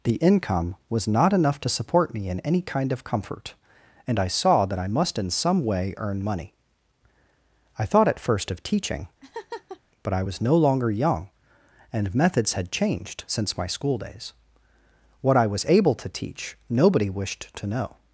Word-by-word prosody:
The 115 - +1
income 100 - +2
was 115 -5 -2
not 165 - +4
enough 145 -7 +3
to 125 - -2
support 170 +10 +1
me 105 -4 -6
in 90 0 -4
any 175 - 0
kind 135 -5 -3
of 130 - -4
comfort, 110 -6 -6 0.5
and 120 -4 0
I 95 -1 0
saw 180 - +4
that 95 -1 -5
I 90 - -4
must 110 +2 0
in 95 -4 -3
some 175 - +2
way 95 -3 -2
earn 100 -2 -5
money. 100 -5 -5 1.2
I 110 - -2
thought 210 - +5
at - - 0
first 105 -7 -1
of 90 - -7
teaching, 205 -2 -3 0.9
but 110 - -3
I 95 0 -1
was 95 0 -6
no 135 +9 +4
longer 135 -7 +3
young, 105 - 0 0.6
and 100 -4 -3
methods 130 - +3
had 90 -1 -5
changed 205 -5 -3
since 110 -4 -2
my 90 0 -4
school 135 +6 -2
days. - - -12 0.9
What 135 0 +4
I 115 -3 +5
was 100 0 -2
able - - +6
to - - -10
teach, - - -9
nobody 120 - +4
wished 100 0 -6
to - - -8
know. 115 +5 -4
115 Hz, 180 wpm, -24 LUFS, 95-145 Hz, 1.2 s, able